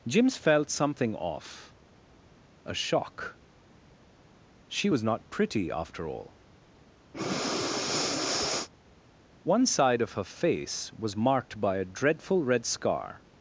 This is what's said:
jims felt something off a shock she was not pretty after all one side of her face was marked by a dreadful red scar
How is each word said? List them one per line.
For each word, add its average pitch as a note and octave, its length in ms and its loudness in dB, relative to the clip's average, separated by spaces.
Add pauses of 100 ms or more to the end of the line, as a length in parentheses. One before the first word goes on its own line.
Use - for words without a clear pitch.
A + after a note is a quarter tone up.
jims A#3 280 4
felt D3+ 340 4
something C#3 460 0
off - 600 -8 (880)
a - 80 -8
shock - 680 -4 (1300)
she - 220 -2
was C#3 160 2
not A2 260 0
pretty A2 420 0
after D#2+ 360 -6
all A#1+ 300 -10 (3000)
one A#3 240 4
side B2+ 340 4
of G#2+ 120 0
her G#2 100 -2
face - 720 -2
was G#2 220 -4
marked A#2+ 460 0
by G2 160 2
a F#2+ 80 0
dreadful D3+ 580 0
red B2 220 2
scar C2 580 -4 (180)